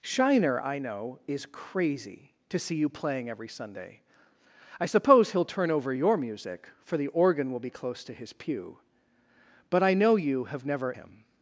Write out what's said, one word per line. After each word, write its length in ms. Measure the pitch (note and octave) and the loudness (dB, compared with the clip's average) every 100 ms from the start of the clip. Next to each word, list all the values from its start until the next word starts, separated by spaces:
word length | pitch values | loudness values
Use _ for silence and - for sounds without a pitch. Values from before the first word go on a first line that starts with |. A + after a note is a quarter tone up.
Shiner, 580 | - - C4 C4+ D#3+ B2+ | -4 2 4 6 4 0
I 200 | C3+ C#3+ | -2 -6
know, 400 | B2+ G2+ A#2 B2+ - | -6 -6 -8 -10 -8
is 180 | C#3 | -8
crazy 880 | - - - F#3+ E3+ C#3 G2 - - _ _ | -8 -18 -8 -2 -2 -2 -10 -18 -20 _ _
to 80 | F3 | -6
see 180 | - | -4
you 140 | D#3+ D3 | -2 -2
playing 400 | - D#3 C3+ A#2+ | -2 -4 -4 -6
every 180 | A2 A2+ | -8 -12
Sunday; 540 | - G#2+ G2 F2+ A2 _ _ _ _ _ _ - - | -12 -12 -12 -14 -18 _ _ _ _ _ _ -20 -8
I 60 | |
suppose 460 | - G#3+ C4+ C4 G#3 | 0 2 8 8 8
he'll 140 | F#3 | 0
turn 240 | E3+ - E3+ | -2 -2 0
over 240 | D#3 C3 | 0 -2
your 240 | C3 F3 G#3+ | 0 2 0
music, 540 | A#2+ G#2 F#2+ F2 - _ | -2 -6 -10 -12 -16 _
for 140 | - D#3+ | -6 -4
the 120 | C#3 | -2
organ 440 | E3 F#3 D3 C3 | 4 4 4 -2
will 80 | B2 | -6
be 100 | B2 | -8
close 340 | - B2+ A#2+ - | -8 -8 -8 -14
to 80 | |
his 180 | A2+ A2+ | -14 -16
pew. 460 | - - A#2+ F2 E2+ _ _ _ _ _ _ _ _ _ | -10 -6 -6 -8 -16 _ _ _ _ _ _ _ _ _
But 140 | F3+ | 2
I 100 | F#3+ | 4
know 220 | F#3+ A3 A3 | 6 6 4
you 300 | D3 C3 A#2 | 2 -2 -2
have 200 | C#3 C3+ | -6 -6
never 260 | C#3+ B2+ | -4 -4
him?" 300 | B2 F2+ G#2 _ _ | -6 -16 -20 _ _